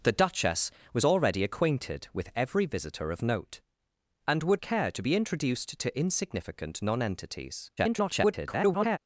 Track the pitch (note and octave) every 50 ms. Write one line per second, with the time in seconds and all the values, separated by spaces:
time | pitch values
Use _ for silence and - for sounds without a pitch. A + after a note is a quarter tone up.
0 | - A#2+ G#2 - F#3 F3+ - - - F2 E2 - - - - - - - - B2
1 | A2+ D3 F#3 F#3+ D3+ G#2 F2 F#2+ F#2+ G2+ - - F3 D#3+ D3 B2+ - - D#2 C#2+
2 | - - - G2 F2 - _ A#2 C3 - - G3 G3+ D3 - E2+ D2+ D2+ - -
3 | D#2+ D#2 E2+ - A#2 A#2 A#2 F#2+ - _ - - _ _ _ _ _ _ _ _
4 | _ _ _ _ _ - D3+ D#3+ D3+ F3 G3+ F#3+ - - A#3 A3 D#3 F#2+ - -
5 | F#2+ B2 E3 G#3 A3 - F#3+ D3+ - B2+ B2 - - - - - - C3 - C3
6 | D#3+ F#3 - - G3+ - - F#2+ - - - - D#2+ D#2 D#2+ - G2+ G#2 A2 B2+
7 | A#2+ G#2 F#2 - - - - D2+ C2 C2 - - - - _ - F#2+ A3+ A#3 -
8 | - - - - G#3 G#3 - - D2 - - - G3+ G3+ E3+ G3 A3 A3+ G#3 -
9 | _